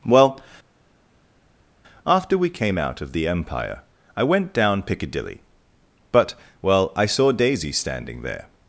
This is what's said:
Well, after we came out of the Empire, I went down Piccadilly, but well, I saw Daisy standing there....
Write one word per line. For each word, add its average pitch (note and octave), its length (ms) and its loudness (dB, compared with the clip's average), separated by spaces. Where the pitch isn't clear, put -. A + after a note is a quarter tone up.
Well, C3 340 6
after F#3 300 2
we F3+ 120 0
came G#2+ 280 -2
out C#2 240 -4
of C#2 120 -10
the D#2+ 140 0
Empire, C2 540 -4
I G#2+ 80 -2
went F3+ 300 0
down G2+ 300 0
Piccadilly, C2+ 580 -8
but - 240 2
well, F#2+ 340 2
I G#2 100 2
saw C3 260 2
Daisy A2+ 420 -2
standing B1 480 -8
there.... G#1+ 260 -10